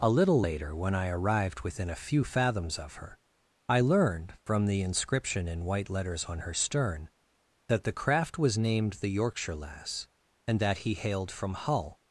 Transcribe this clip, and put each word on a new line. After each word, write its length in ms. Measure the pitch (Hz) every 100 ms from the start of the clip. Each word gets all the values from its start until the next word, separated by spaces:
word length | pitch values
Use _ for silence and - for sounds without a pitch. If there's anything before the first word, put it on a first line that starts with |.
A 60 | 113
little 320 | 123 190 151
later, 380 | 90 76 76 80
when 180 | 92
I 140 | 95 92
arrived 540 | 87 95 107 95 -
within 260 | 92 - 90
a 160 | 80
few 180 | - 147
fathoms 560 | - 127 127 104 85 -
of 160 | 76
her, 240 | - - - _ _ _ _ -
I 120 | 123
learned, 560 | 127 190 147 82 85 -
from 220 | - 107 101
the 160 | 98
inscription 640 | 92 90 - 135 - 98 85
in 180 | 85
white 240 | 87 101 98
letters 360 | 95 90 82
on 160 | - 85
her 120 | 85
stern, 560 | 85 - 147 120 78 78 _ _ _ _ _ -
that 160 | 113
the 100 | -
craft 440 | - - 147 165 -
was 220 | 143 107
named 400 | 113 110 110 95
the 100 | 101
Yorkshire 460 | 98 117 - -
Lass, 520 | 78 73 73 - - - _ _ _ -
and 120 | 110
that 200 | 101 98
he 140 | 113
hailed 380 | 101 110 98 92
from 240 | - 98
Hull. 440 | 92 - 139 76 - _